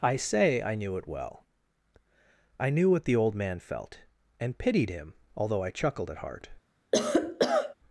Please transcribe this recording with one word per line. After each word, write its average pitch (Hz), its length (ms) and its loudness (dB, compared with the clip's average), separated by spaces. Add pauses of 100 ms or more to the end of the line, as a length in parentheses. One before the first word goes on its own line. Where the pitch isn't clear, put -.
I 127 120 2
say 160 480 2
I 110 100 -2
knew 101 240 -4
it 90 100 -8
well. 69 380 -10 (1120)
I 135 120 0
knew 175 180 4
what 180 160 4
the 123 100 4
old 110 200 4
man 95 240 -2
felt, - 400 -10 (400)
and 123 180 -6
pitied 196 320 2
him, 82 260 -12 (200)
although 107 280 0
I 92 80 -4
chuckled - 380 -4
at 80 100 -10
heart. - 320 -12 (1400)